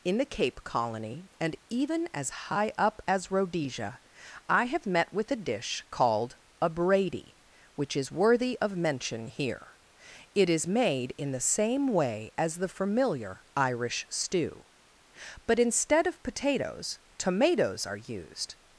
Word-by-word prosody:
In 180 +4 +1
the 270 - +2
Cape 260 - -2
Colony, 115 - -5
and 165 0 -1
even 320 +8 -1
as 140 -2 -3 0.2
high 210 +1 +1
up 210 +1 +2
as 185 0 +1
Rhodesia, 175 -9 -2 0.5
I 235 - +6
have 320 0 -3
met 170 -4 +2
with 215 +3 -2
a 280 - +1
dish 210 - -4
called 115 +4 +2 0.2
a 170 +2 +2
Brady, 180 +2 +1 0.4
which 145 +1 -3
is 135 -2 -2
worthy 240 +6 +4
of 210 -2 0
mention 130 -9 -2
here. - - -6 0.6
It 195 -2 +6
is 165 -1 +3
made 145 - +2
in 145 -3 -4
the 130 - -4
same 240 - +3
way 120 - 0
as 160 +1 0
the 190 +1 -2
familiar 195 - -1
Irish 120 -3 0
stew; - - -1 0.8
but 230 +1 +4
instead 295 +8 +5
of 355 -3 -2
potatoes 265 +3 -2 0.2
tomatoes 275 - +3
are - - -6
used. - - -8
185 Hz, 145 wpm, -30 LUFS, 140-235 Hz, 0.8 s, I